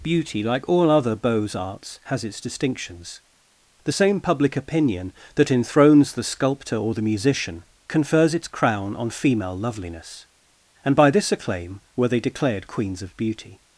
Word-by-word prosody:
Beauty, 160 -10 -2
like 125 +4 -2
all 175 -2 +4
other 140 -8 +3
"Beaux 110 -1 -1
Arts," 95 +2 -9
has 135 -4 -4
its 105 -2 -9
distinctions. 105 - -6 0.6
The - - -2
same 195 +4 +3
public 150 -5 +1
opinion 135 - -2 0.2
that 150 -1 +3
enthrones 145 +4 +6
the 120 - -5
sculptor 135 -2 -2
or 110 +1 -2
the 110 - -5
musician, 110 -5 -1 0.2
confers 160 +1 +3
its 170 - -4
crown 105 -1 -1
on 120 0 -5
female 105 -11 -1
loveliness; 95 -8 -9 0.6
and 140 0 +3
by 145 -1 +8
this 205 +3 +2
acclaim 95 - -5 0.2
were 125 -1 +2
they 120 -1 0
declared 105 - -3
Queens 95 -5 -6
of 90 -2 -14
Beauty. 110 -1 -7
120 Hz, 155 wpm, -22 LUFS, 105-145 Hz, 0.6 s, by